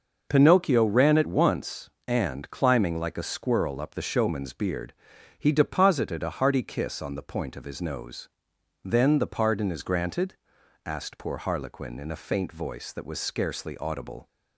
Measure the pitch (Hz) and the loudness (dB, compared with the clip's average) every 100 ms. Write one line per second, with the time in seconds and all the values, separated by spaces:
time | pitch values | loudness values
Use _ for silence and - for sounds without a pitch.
0 | _ _ _ 139 147 180 - 120 113 110 | _ _ _ 8 8 8 6 4 4 4
1 | 147 156 151 98 160 90 - - - _ | 6 4 2 2 2 2 -6 -14 -18 _
2 | - 123 87 67 - - 131 123 92 82 | -2 0 0 -4 -10 0 4 4 2 0
3 | 82 - 82 - 123 117 78 69 78 - | -4 -4 -8 -6 -2 0 0 -4 -6 -6
4 | - 127 107 76 67 - 98 67 58 _ | -2 0 0 -2 -6 -4 -4 -4 -8 _
5 | _ - - _ 147 147 143 - 196 151 | _ -20 -20 _ 0 2 2 4 2 2
6 | 113 80 80 - 135 135 110 - 69 - | -2 -4 -6 0 0 0 -2 -4 -4 -6
7 | 73 71 - - 71 71 71 69 85 67 | -6 -8 -6 -6 -6 -8 -12 -6 -4 -6
8 | 58 - - _ _ _ _ _ 98 117 | -10 -16 -18 _ _ _ _ _ 0 4
9 | 135 151 98 - 110 107 101 80 - 90 | 4 4 0 0 0 2 -2 -2 -2 0
10 | 90 - 185 _ _ _ _ _ - 78 | 0 -2 -4 _ _ _ _ _ -8 -8
11 | - - 85 69 - 82 65 - 67 62 | -8 -8 -6 -4 -4 -4 -6 -10 -10 -8
12 | 73 80 - 107 90 80 76 60 - - | -8 -8 -2 -2 -2 -4 -8 -6 -10 -12
13 | - 78 - - 90 - - 73 78 76 | -8 -8 -6 -2 -4 -4 -10 -6 -6 -6
14 | 60 58 - _ _ | -8 -12 -16 _ _